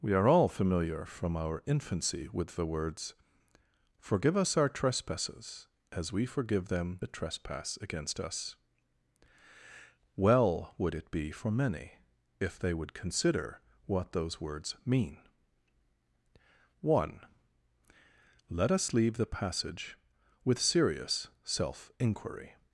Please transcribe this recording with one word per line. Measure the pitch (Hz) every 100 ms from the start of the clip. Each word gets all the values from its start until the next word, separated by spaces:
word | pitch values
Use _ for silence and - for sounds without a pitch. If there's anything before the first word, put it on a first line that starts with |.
We | 107
are | 95 107
all | 175 120
familiar | - 95 90 82 78
from | 76 - 87 82
our | 80 80 -
infancy | 147 - 87 - - -
with | 87 85
the | -
words," | 82 80 80 78 - - _ _ _ _ _ _ _ _
forgive | - 101 143
us | 196 185 -
our | 139
trespasses | - 131 123 - - - - - - - _ _
as | 85 80
we | 95
forgive | 127 - 117 101 90
them | 90 87 90
that | -
trespass | - 80 - - 69 - -
against | 104 82 - -
us." | 82 - - - _ _ _ _ _ _ _ _ - - - - - _ _ -
Well | 98 127 110 82 - -
would | 87 80
it | -
be | 85 76
for | - 110
many, | 110 135 78 - - _ _ _ _
if | 92 -
they | 92
would | 82 78
consider | - 87 - 170 107 62 - _ _ -
what | 95 90
those | 87 82 -
words | 78 76 - - 123
mean | 131 82 73 _ _ _ _ _ _ _ _ _ _ _ _ _ _ _ _
one | 151 143 80 80 - _ _ _ _ _ _ - _ _ _ _ _
Let | 85 113
us | 190 -
leave | 120 113 113
the | 110
passage | - 95 - 80 85 - - _ _ _ _ 127
with | 120
serious | - 175 123 69 60 - - _
self | - - 71 - - _
inquiry. | 123 101 - - - - _